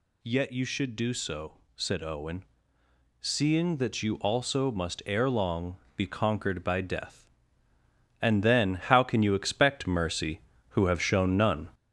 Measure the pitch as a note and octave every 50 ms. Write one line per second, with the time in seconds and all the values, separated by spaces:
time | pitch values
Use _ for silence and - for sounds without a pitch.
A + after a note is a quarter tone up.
0 | _ _ _ _ _ A#2 A#2 C3 C#3 - B2 B2+ B2+ - - - C#3+ B2+ A2 G#2+
1 | A#2 A#2+ B2 - - - D#3 D3+ - - - _ _ _ _ - - - G2+ D#2+
2 | D#2 D#2+ D#2+ D2 D2+ D#2+ E2+ F#2 - _ _ _ _ _ _ _ _ _ _ _
3 | _ _ _ _ - - - - C#3 D3+ D#3 D#3+ E3+ F3 E3+ C3+ B2+ A2 - -
4 | - G#2+ G#2 - - G2+ A2 B2+ B2 - - C3+ C3+ C3+ A2+ F#2+ F2 E2+ - -
5 | - - G2+ G#2+ B2+ C3+ B2+ A2+ F#2+ F2+ E2+ E2+ F2 F2+ F2+ - _ _ _ -
6 | G2 - - - A2+ G#2+ G#2+ G2+ - G2+ F#2 F2 - F2+ F2+ F#2+ F#2+ F2+ F2+ -
7 | - - - - - _ _ _ _ _ _ _ _ _ _ _ _ _ _ _
8 | _ _ _ _ - A2+ A2 G2+ F#2+ A2+ B2 B2 G#2 F#2+ F#2 F2+ - - C3 B2+
9 | B2+ - - A2+ G#2+ G2+ G2 G2 - - - - C#3+ C#3 C#3 - - F#2 F2+ E2+
10 | E2 D#2 - - D#2 D#2 D#2 - - _ _ _ _ _ - - G2+ F2 F2+ E2
11 | - - G#2+ F#2+ F#2 F#2 F#2 G2 A2 G#2+ E2 D2+ D#2+ - - _ _ _